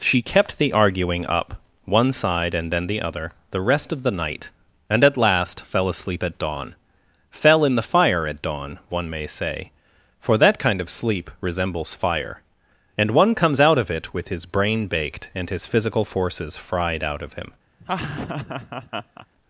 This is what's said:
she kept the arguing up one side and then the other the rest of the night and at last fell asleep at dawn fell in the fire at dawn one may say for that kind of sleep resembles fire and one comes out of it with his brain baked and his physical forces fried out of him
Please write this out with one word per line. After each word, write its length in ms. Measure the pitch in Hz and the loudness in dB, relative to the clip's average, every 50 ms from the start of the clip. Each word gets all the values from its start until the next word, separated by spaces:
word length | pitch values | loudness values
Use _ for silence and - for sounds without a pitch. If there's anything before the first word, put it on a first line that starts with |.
| - | 0
she 200 | - 131 123 113 | 2 2 2 0
kept 340 | - - 196 202 - - | 2 2 2 2 2 -2
the 160 | - 151 127 76 | -2 -2 2 4
arguing 540 | 107 107 101 92 92 90 87 87 87 87 | 4 4 4 4 0 -2 0 -2 -4 -2
up 340 | - 87 85 - - - - - _ _ _ _ | -2 -2 -2 -2 -4 -12 -16 -16 _ _ _ _
one 300 | - 92 110 120 131 131 | 2 4 4 4 4 0
side 400 | - - 95 87 85 85 87 85 | -2 -2 0 0 0 0 0 -2
and 180 | 85 82 82 | -2 -2 0
then 160 | 87 85 87 | -2 -2 -2
the 140 | 87 104 107 | -2 -4 -4
other 320 | 80 82 78 82 80 80 - _ _ _ | -4 -4 -6 -6 -8 -8 -10 _ _ _
the 80 | - 95 | -4 -2
rest 320 | 95 107 139 151 - - | 2 2 2 2 0 -4
of 100 | 160 135 | -6 -2
the 140 | 127 127 101 | -2 -2 -2
night 340 | 87 82 78 76 - - - _ _ _ _ _ _ _ _ | -2 -4 -4 -6 -8 -12 -18 _ _ _ _ _ _ _ _
and 140 | 104 117 143 | 4 6 6
at 140 | 143 139 | 4 6
last 420 | 127 117 104 95 90 87 - - - | 4 4 4 4 2 0 -2 -6 -12
fell 300 | - - - 98 95 92 | -12 -2 0 0 2 0
asleep 340 | 87 - - 98 90 87 | -2 -2 -4 -6 -4 -2
at 160 | 92 87 80 | -4 -6 -4
dawn 380 | _ 80 78 76 71 65 55 - _ _ _ _ _ _ _ _ _ _ _ | _ -6 -6 -4 -6 -8 -10 -12 _ _ _ _ _ _ _ _ _ _ _
fell 340 | - - - 151 160 160 151 | -14 4 6 6 6 8 6
in 80 | 139 127 | 4 2
the 160 | 120 107 - | 2 0 2
fire 380 | - 175 175 135 92 85 80 | 2 4 4 4 2 2 0
at 160 | 76 71 71 - | -2 -4 -4 -4
dawn 340 | 82 76 71 71 71 73 - _ _ | -4 -4 -4 -6 -10 -12 -14 _ _
one 200 | 90 87 85 80 | -4 -4 -4 -4
may 160 | 80 78 76 | -6 -8 -8
say 460 | 76 - - 90 80 73 - - - _ _ _ _ _ _ _ _ _ _ | -8 -6 -6 -4 -4 -4 -6 -10 -14 _ _ _ _ _ _ _ _ _ _
for 180 | - - 113 | 2 2 4
that 220 | 107 143 190 208 - | 6 6 4 4 4
kind 220 | - 127 101 90 | 0 0 0 0
of 60 | 87 | -2
sleep 440 | - - - - 117 104 90 82 - - _ | -6 -6 -4 -2 -2 -2 -2 -4 -10 -12 _
resembles 540 | - 90 85 90 92 95 87 85 78 - - | -4 -4 -2 0 -2 -2 -2 -4 -6 -6 -4
fire 480 | - - 90 85 78 65 53 - - _ _ _ _ _ _ _ _ _ _ _ | -2 0 0 0 -2 -4 -6 -12 -16 _ _ _ _ _ _ _ _ _ _ _
and 140 | - 107 107 | 0 0 4
one 240 | 110 147 190 226 226 | 6 4 6 4 4
comes 260 | - 175 160 143 123 | 2 2 2 4 6
out 200 | 143 156 160 135 | 6 6 6 4
of 100 | 104 - | 2 -2
it 240 | 85 80 - - - | -4 -6 -6 -6 -6
with 140 | 90 - | -6 -6
his 180 | - 92 85 - | -4 -8 -8 -8
brain 400 | - - 98 101 107 110 113 107 | -4 -2 0 0 2 0 -2 -2
baked 460 | 90 87 82 76 71 - - - - - | -2 -2 -2 -2 -4 -8 -12 -16 -10 -8
and 160 | 92 90 82 | -6 -4 -4
his 160 | 95 85 - | -4 -6 -4
physical 400 | - - 113 104 110 - 113 104 | 0 0 0 0 2 0 0 -2
forces 520 | - - 101 92 87 - - 82 76 - | 0 -2 -2 -2 -2 -2 -6 -8 -8 -8
fried 460 | - - - 92 90 87 85 82 80 78 | -12 -8 -4 -2 -2 0 0 -2 -2 -4
out 200 | 76 73 71 73 | -4 -6 -6 -10
of 100 | 73 - | -10 -10
him 200 | - - - - _ _ _ _ _ - - 185 175 - - 151 - - - 131 147 - - 131 131 117 - 123 127 123 - - 104 - _ _ - - _ _ _ _ | -14 -14 -14 -18 _ _ _ _ _ -8 -6 -6 -6 -6 -8 -8 -8 -8 -6 -8 -8 -8 -8 -10 -10 -10 -10 -12 -14 -12 -10 -10 -12 -12 _ _ -20 -20 _ _ _ _